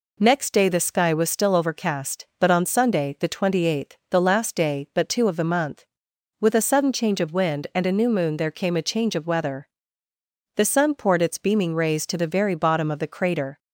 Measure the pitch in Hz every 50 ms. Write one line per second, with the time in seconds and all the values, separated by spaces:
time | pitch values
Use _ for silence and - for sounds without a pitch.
0 | _ _ _ _ 202 226 277 - - - - 208 196 190 180 175 - - _ 196
1 | 175 170 160 156 165 160 - - 208 202 190 175 160 165 156 - - 175 147 139
2 | 139 - - - - _ _ _ 185 175 180 175 180 - - 240 254 247 202 156
3 | 143 143 143 _ - 165 - - 202 196 190 185 170 165 156 143 135 _ - _
4 | _ _ - 180 180 185 190 220 226 - - - 165 151 143 139 143 _ _ 175
5 | 170 _ - 240 240 208 165 170 160 165 175 175 160 143 - _ _ _ _ _
6 | _ _ _ _ _ _ _ _ 214 220 220 226 - - 277 285 277 277 240 -
7 | 226 220 202 185 180 156 160 185 190 170 147 143 147 - _ 180 180 185 185 202
8 | 226 247 226 190 170 156 151 151 165 156 - - 196 175 175 165 160 - - 220
9 | 233 220 - 165 151 170 165 165 160 147 135 135 139 _ _ _ _ _ _ _
10 | _ _ _ _ _ _ _ _ _ _ _ - 214 - - 277 285 302 285 -
11 | - 202 180 170 170 165 - - - 190 214 214 185 170 160 160 165 156 156 156
12 | - - - 170 170 156 170 185 208 208 180 156 170 160 160 160 160 151 151 147
13 | 165 - - - 190 180 175 151 139 135 143 _ _ _